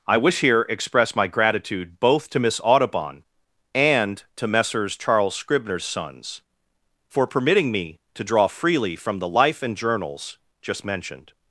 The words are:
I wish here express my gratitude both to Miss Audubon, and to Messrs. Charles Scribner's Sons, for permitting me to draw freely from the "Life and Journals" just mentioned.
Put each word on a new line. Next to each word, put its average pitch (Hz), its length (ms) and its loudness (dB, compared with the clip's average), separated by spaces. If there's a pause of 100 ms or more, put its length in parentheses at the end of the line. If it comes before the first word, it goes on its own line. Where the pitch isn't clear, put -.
I 113 100 4
wish 151 240 2
here 117 260 4
express 113 480 0
my 101 120 2
gratitude 98 720 -2
both 139 320 2
to 135 80 0
Miss 117 240 0
Audubon, 92 600 0 (500)
and 127 500 0 (120)
to 120 120 -6
Messrs. 107 500 -2
Charles 104 380 0
Scribner's 110 500 -4
Sons, 69 560 -10 (680)
for 131 200 0
permitting 147 440 2
me 87 280 -6 (160)
to 117 80 -8
draw 104 240 4
freely 127 480 -2
from 98 240 -6
the 90 80 -4
"Life 131 360 2
and 113 140 -4
Journals" 95 600 -6 (240)
just - 220 -8
mentioned. 87 500 -10 (160)